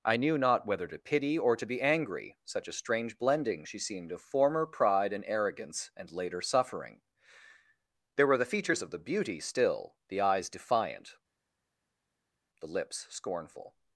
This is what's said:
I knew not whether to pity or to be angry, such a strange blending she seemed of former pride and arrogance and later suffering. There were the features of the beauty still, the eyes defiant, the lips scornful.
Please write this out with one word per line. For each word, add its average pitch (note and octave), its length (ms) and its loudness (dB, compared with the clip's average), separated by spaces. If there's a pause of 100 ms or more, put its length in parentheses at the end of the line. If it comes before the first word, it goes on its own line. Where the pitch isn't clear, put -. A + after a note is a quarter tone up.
I A2+ 120 4
knew D3+ 200 2
not B2+ 280 2
whether F#2 220 -2
to D#2+ 120 -10
pity D3 380 0
or A#2 180 4
to A#2 100 -6
be A#2+ 160 -4
angry, B2+ 640 0
such - 240 -6
a F2 60 -8
strange A2+ 440 -2
blending B2 480 0
she G#2 140 -12
seemed F2+ 320 -8
of F2 100 -8
former D3 440 2
pride G2+ 480 4
and G2+ 140 -6
arrogance G2 720 -4
and F2+ 140 -14
later F2 300 -4
suffering. D#2 600 0 (1160)
There C#3+ 100 6
were C3+ 100 6
the B2 80 2
features F3 360 0
of F2 100 -10
the F2 80 -8
beauty G#2+ 400 -4
still, D2 580 0 (120)
the F#2+ 120 -2
eyes F#2+ 280 2
defiant, F#2 680 -2 (1400)
the D#2+ 60 -12
lips E2 440 -6
scornful. - 680 -8 (180)